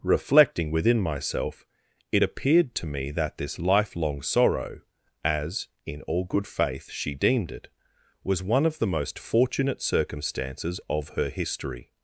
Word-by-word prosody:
Reflecting 130 - +5
within 115 +9 +3
myself, 75 -7 -3 0.5
it - - +5
appeared 145 -2 +3
to - - -2
me 70 -2 -4
that 75 0 -2
this 70 - -5
lifelong 85 -6 +1
sorrow, - - +2 0.5
as, 75 +3 -1 0.2
in 75 - -7
all 90 +3 -1
good 100 +3 -2
faith, - - -2
she 75 - -4
deemed 105 - +2
it, - - -12 0.6
was 95 -1 0
one 120 +10 +2
of 160 -1 +1
the 115 - +1
most 80 -7 -2
fortunate 130 +3 +1
circumstances 75 +3 -2
of 75 0 -2
her - - -1
history. 60 -2 -5
85 Hz, 145 wpm, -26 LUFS, 75-115 Hz, 0.6 s, Reflecting